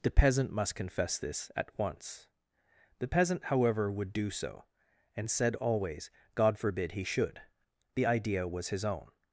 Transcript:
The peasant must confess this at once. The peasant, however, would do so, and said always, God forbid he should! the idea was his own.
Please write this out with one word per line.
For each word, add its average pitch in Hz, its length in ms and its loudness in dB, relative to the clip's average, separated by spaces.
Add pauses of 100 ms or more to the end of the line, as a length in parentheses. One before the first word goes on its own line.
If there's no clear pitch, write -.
The - 80 2
peasant 135 400 6
must 104 240 -4
confess 90 420 -4
this - 380 -8
at - 220 -6
once. - 500 -6 (720)
The 127 80 -4
peasant, 175 380 2
however, 113 460 2
would 101 220 -4
do 104 160 -2
so, 62 360 -8 (500)
and 110 140 -4
said 120 260 0
always, 101 540 -2 (260)
God 110 220 4
forbid 92 360 -2
he 95 120 -4
should! - 360 -2 (540)
the 127 120 2
idea 104 400 0
was 90 220 -6
his 98 160 -4
own. 92 240 -4 (240)